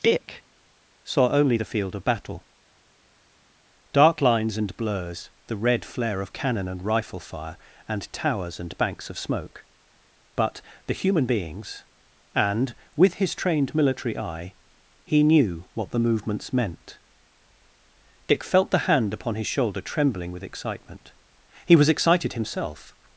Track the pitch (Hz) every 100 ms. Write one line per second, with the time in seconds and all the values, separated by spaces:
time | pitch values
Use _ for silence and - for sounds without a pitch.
0 | 226 202 - - _ _ _ _ _ _
1 | - - 127 143 147 117 107 110 98 95
2 | 107 113 - 90 _ _ _ _ _ _
3 | _ _ _ _ _ _ _ _ _ 139
4 | 156 165 135 117 110 104 107 - 110 98
5 | 87 85 - _ - 104 117 120 - -
6 | 117 98 98 - 139 113 92 92 95 113
7 | - 92 - 80 80 82 - - - 104
8 | - - 156 110 87 - 87 - 107 90
9 | - 90 - 110 78 - - _ _ _
10 | _ _ _ - 110 - - - - 123
11 | 190 190 123 113 82 85 113 - _ _
12 | _ _ _ - 104 107 131 - - -
13 | 190 - 185 - 185 156 139 156 139 127
14 | 120 110 98 80 90 - _ _ _ _
15 | - 151 151 160 107 85 - - 95 117
16 | 117 110 110 104 - 127 101 82 - -
17 | _ _ _ _ _ _ _ _ _ _
18 | _ _ - 139 - 190 185 165 - 151
19 | 110 - 120 110 107 - 117 95 - -
20 | 147 92 87 90 95 - 120 98 - -
21 | - _ _ _ _ - - 165 147 156
22 | 165 180 - 120 110 190 87 73 - _
23 | _